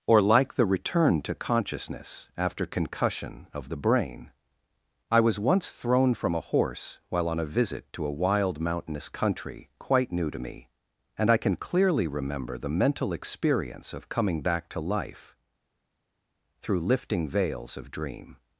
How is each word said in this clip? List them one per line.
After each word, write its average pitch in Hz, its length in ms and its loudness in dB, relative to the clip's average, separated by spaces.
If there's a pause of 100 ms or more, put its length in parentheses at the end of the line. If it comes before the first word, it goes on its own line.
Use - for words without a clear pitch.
Or 113 140 8
like 113 340 4
the 120 100 4
return 98 580 2
to 82 120 -4
consciousness - 1000 -4
after 90 300 -2
concussion 80 880 -4
of 71 160 -6
the 78 80 -4
brain. 73 540 0 (800)
I 113 80 6
was 113 200 2
once 143 320 0
thrown 127 440 2
from 92 180 -2
a 82 80 0
horse - 580 -2 (100)
while 87 200 0
on 82 100 0
a 82 60 0
visit 76 480 -4
to 80 120 -4
a 73 60 -2
wild 92 480 0
mountainous 82 500 -4
country - 680 -4
quite 131 340 0
new 87 200 0
to 67 80 -8
me, 57 300 -10 (480)
and 110 120 2
I 117 80 6
can 101 180 0
clearly 175 520 0
remember 69 500 -4
the 69 120 -4
mental 110 440 0
experience 82 800 -2
of - 160 -12
coming 95 320 0
back 85 280 0
to - 100 -4
life, 80 560 -6 (1300)
through 92 200 0
lifting 92 460 0
veils 69 500 -2
of 65 120 -10
dream. 67 480 -8 (220)